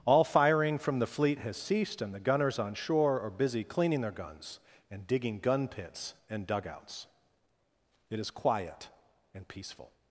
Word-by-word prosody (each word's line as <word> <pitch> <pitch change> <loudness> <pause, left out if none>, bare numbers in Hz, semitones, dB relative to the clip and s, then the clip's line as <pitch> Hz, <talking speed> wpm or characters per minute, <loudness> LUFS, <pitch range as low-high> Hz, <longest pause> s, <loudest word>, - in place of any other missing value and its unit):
All 160 - +8
firing 155 0 +4
from 150 -3 -1
the 115 - +1
Fleet 145 -1 +1
has - - -7
ceased, 210 +1 -1
and 105 -4 -5
the 100 - -10
gunners 135 +5 +2
on 105 -3 -3
shore 150 +1 +2
are 110 - -6
busy 115 +3 -1
cleaning 165 - +1
their 110 -3 -3
guns 80 -4 -12 0.3
and 100 0 -13
digging 120 -2 -1
gun 130 +4 +1
pits 105 -8 -10
and 105 -4 -7
dugouts. 100 -3 -6 1.0
It 110 - -5
is 110 - -5
quiet - - -2 0.4
and 95 0 -16
peaceful. 95 -1 -14
125 Hz, 165 wpm, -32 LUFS, 100-145 Hz, 1.0 s, All